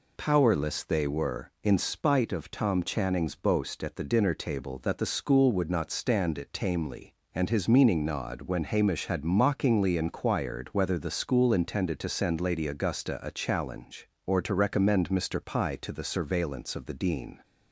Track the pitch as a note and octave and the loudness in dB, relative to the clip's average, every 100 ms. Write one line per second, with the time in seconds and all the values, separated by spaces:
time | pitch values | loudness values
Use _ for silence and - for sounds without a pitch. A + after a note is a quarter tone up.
0 | _ - - D3 B2+ E2 D2+ - - E2 | _ -8 2 4 6 4 0 -4 -2 0
1 | D2 D2+ D2 A#1+ C2 _ G#2+ F#2+ - - | 0 0 -2 -4 -12 _ 2 2 2 -2
2 | D#3 C#3 A#2 F2 - - G#2 F#2 E2+ - | 2 2 2 -4 -6 -4 0 0 0 -2
3 | F#2+ F#2 D#2+ - G#2 E2+ C2+ - D#2 - | 0 0 -2 -2 0 0 -2 -8 -8 -8
4 | D2 A#2 G2 D#2+ - C#2+ C2 C2 G2+ F#2 | 0 2 2 0 -4 -6 -6 -6 -4 -2
5 | A2 - - C3+ C3+ F#2+ D#2+ F2 D#2 - | -4 -4 2 4 4 2 0 -2 -2 -4
6 | - G#2+ F2 D2 C#2+ - G2+ F2 D2+ A#1 | 0 0 0 -2 -8 -4 -2 -2 -4 -8
7 | - _ _ - F#2 A2+ F#2 B2+ B2+ E2+ | -14 _ _ -2 0 0 6 6 6 4
8 | D2+ C#2+ A#1 B1+ D2 F2+ D#2 G#2+ G#2 E2 | 0 -2 -6 -10 -4 -2 0 2 2 0
9 | - E2+ D#2 F#2+ C3 C3+ C3 A2+ G2 E2+ | -4 -4 0 2 2 2 2 2 2 0
10 | E2 - A#2+ F#2+ C2 A#1 B1+ G2+ F#2+ F2 | -2 -2 -2 0 -2 -8 -4 -2 0 0
11 | D#2 - - B2 B2+ G2 E2+ G#2 F2 D#2 | -2 -6 0 2 4 2 0 -2 -2 -2
12 | F2+ - F#2 E2 F2+ E2 D2 D2 F#2 D#2+ | -4 -2 -2 0 -2 -2 -4 -2 -4 -2
13 | - C#2+ D#2 - - F#2+ C#2 A1 - - | -6 -6 -8 -6 -2 -2 -2 -8 -14 -20
14 | - _ - F#2+ - F#2+ G2+ - G2+ G2+ | -20 _ 0 0 2 2 2 4 4 4
15 | E2+ F#2+ - - - B2+ E2+ C#2 - D#2 | 2 0 0 -6 -4 -2 -2 -4 -8 -8
16 | D2 F#2+ D2+ F2+ D#2+ C2 - D#2 C2 C2+ | -4 -4 -2 0 -2 -4 -8 -8 -8 -2
17 | F#2 D2 A1+ - _ _ _ | 0 0 -6 -14 _ _ _